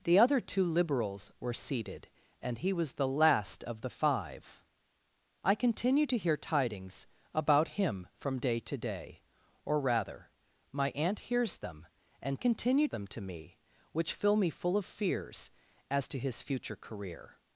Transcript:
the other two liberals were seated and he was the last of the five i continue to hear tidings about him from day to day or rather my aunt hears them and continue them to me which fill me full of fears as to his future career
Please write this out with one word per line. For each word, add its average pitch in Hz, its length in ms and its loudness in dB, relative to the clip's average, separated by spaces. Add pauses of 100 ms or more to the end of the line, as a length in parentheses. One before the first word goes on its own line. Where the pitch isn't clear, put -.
the 170 140 6
other 247 220 6
two - 240 0
liberals 151 760 0
were 123 140 -2
seated 101 540 -6 (340)
and 120 160 -4
he 180 160 -2
was 170 200 -2
the 139 140 0
last 135 580 2
of 110 160 -6
the 123 80 -4
five 101 720 -2 (800)
i 196 100 4
continue 247 540 2
to 247 100 0
hear 165 200 2
tidings 104 680 -2 (300)
about 156 440 4
him 104 360 0
from 135 240 -4
day 120 220 2
to - 160 -6
day 95 440 -6 (420)
or 147 160 0
rather 117 520 0 (400)
my 139 200 0
aunt 175 380 -2
hears 240 280 0
them 82 280 -10 (340)
and 135 200 -2
continue 247 540 2
them 104 220 -4
to - 120 -8
me 87 380 -8 (340)
which 165 220 -2
fill 208 220 2
me 196 120 2
full 180 260 -2
of 202 120 0
fears 117 640 -4 (400)
as 139 160 0
to 135 120 -6
his 123 220 -4
future 123 360 -4
career 95 600 -10 (200)